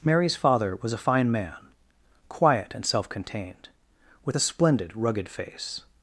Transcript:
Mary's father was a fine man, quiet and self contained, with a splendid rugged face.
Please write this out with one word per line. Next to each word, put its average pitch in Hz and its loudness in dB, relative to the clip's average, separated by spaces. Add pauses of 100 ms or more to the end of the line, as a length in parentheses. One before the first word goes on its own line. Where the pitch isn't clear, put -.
Mary's 165 2
father 110 2
was 117 -4
a - -4
fine 127 4
man, 104 -2 (720)
quiet 139 2
and 110 -10
self 107 0
contained, 95 -10 (560)
with 131 -4
a 143 0
splendid 110 2
rugged 110 -2
face. - -12 (220)